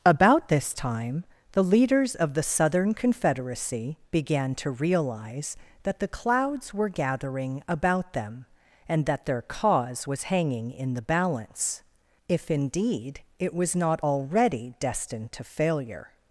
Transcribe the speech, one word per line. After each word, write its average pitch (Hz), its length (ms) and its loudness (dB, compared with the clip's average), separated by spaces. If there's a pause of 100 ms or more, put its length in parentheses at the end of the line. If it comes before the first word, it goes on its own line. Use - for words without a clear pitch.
About 190 440 6
this 147 240 0
time 120 520 -4 (260)
the 196 120 2
leaders 247 520 4
of 160 180 0
the 156 80 0
Southern 180 540 2
Confederacy 131 1040 -2 (100)
began 135 460 0
to 143 160 -4
realize 131 880 -2 (260)
that 196 160 -4
the 202 80 -2
clouds 262 680 0
were 208 160 0
gathering 131 800 -2
about 180 460 0
them 117 320 -6 (440)
and 156 160 2
that 143 220 -2
their 123 160 -2
cause 127 680 0
was 139 160 -4
hanging 131 480 0
in 131 220 -4
the 120 80 -2
balance, 160 800 -2 (480)
if 175 200 0
indeed 143 720 -2 (200)
it 151 140 -2
was 175 220 0
not 165 280 2
already 139 760 0
destined 120 520 -4
to - 100 -12
failure. 135 680 -4 (220)